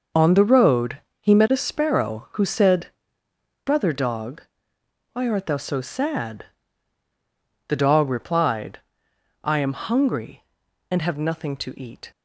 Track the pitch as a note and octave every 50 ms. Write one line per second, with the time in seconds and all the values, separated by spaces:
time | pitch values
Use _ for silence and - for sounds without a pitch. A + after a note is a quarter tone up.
0 | _ _ _ D#3 D#3+ E3 F3+ F#3+ G3+ G#3 B3+ C4 A3+ D#3+ B2+ A#2+ A#2+ B2 - -
1 | _ _ _ _ _ G#3 G#3 G#3 G#3+ A3 C4+ B3+ - - - - D4+ D#4 A#3+ C#3
2 | A2 A2 A2 A2+ - _ - - G3+ - - - G#3 F#3+ F#3 F3 E3 - _ _
3 | _ _ _ _ _ _ _ _ _ _ _ _ _ - C#4+ D4+ - F3 C#3 C3
4 | C#3 B2 A#2 A2+ A2 A#2 D3 - - _ _ _ _ _ _ _ _ _ _ _
5 | _ _ _ B3 B3+ A#3+ A3 G3 F#3+ - D3 C3+ - - D3 C3+ B2+ - - -
6 | C#4 D#4+ D#4 F3 A#2 A2+ A2 G#2 - _ _ _ _ _ _ _ _ _ _ _
7 | _ _ _ _ _ _ _ _ _ _ _ _ _ - D3 C3 C#3+ C#3 D3 D#3
8 | D3+ C3+ B2+ A#2+ - - E3+ E3 E3 C3+ A2+ A2 G#2+ G#2+ - - _ _ _ _
9 | _ _ _ _ _ _ _ _ - D3 D3+ D3 C#3+ C3+ C3+ - - - A3+ C4
10 | C#4+ B3 E3 A#2+ A2 - - _ _ _ _ _ _ _ _ _ _ _ F3+ F3+
11 | D#3 F3 D3 C#3+ D3+ D#3+ D#3+ - - C#3+ C#3+ C3+ - C3 - - C3 A#2 A#2 _
12 | - - _ _